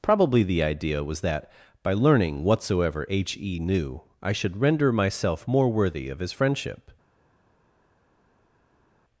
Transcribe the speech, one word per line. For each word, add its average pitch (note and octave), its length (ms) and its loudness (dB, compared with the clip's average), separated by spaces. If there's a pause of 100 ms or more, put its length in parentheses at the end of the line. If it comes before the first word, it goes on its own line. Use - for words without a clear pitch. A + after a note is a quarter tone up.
Probably F3 400 4
the F2+ 220 2
idea D2+ 400 -2
was D#2 180 -6
that, D#2 300 -4 (320)
by F#2+ 100 0
learning G2+ 500 2
whatsoever F2 640 0
H G2 280 -4
E F#2 220 -6
knew, E2 420 -2 (220)
I G2 80 -4
should G2+ 300 -4
render D3 320 2
myself G2 520 -2
more C3 240 2
worthy F2+ 380 0
of C#2 120 -10
his F2+ 120 -6
friendship. - 600 -4 (2250)